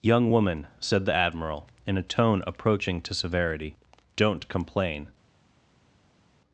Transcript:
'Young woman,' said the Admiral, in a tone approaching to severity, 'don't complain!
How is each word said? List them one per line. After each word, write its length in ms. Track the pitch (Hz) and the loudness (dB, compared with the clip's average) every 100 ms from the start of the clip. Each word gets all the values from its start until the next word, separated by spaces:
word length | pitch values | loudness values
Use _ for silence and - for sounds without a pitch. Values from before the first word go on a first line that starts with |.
'Young 300 | 107 120 117 | 4 4 6
woman,' 360 | 117 101 80 73 _ | 4 2 -2 -10 _
said 240 | - 101 | -2 0
the 80 | 95 | 2
Admiral, 560 | 85 87 82 80 76 - _ - | 0 0 -2 -6 -8 -12 _ -4
in 120 | 95 | -2
a 60 | |
tone 380 | 90 - 113 101 - | 0 2 4 2 -2
approaching 540 | - 113 101 - 87 | -2 0 0 0 -4
to 120 | - | -6
severity, 640 | 101 87 87 85 78 76 - _ _ _ - | -6 -2 -2 -2 -4 -8 -14 _ _ _ 0
'don't 320 | 107 87 - | 2 0 -4
complain! 640 | 95 85 104 92 73 73 _ _ _ _ _ _ _ _ _ _ _ _ _ _ | -6 -2 -2 -2 -6 -12 _ _ _ _ _ _ _ _ _ _ _ _ _ _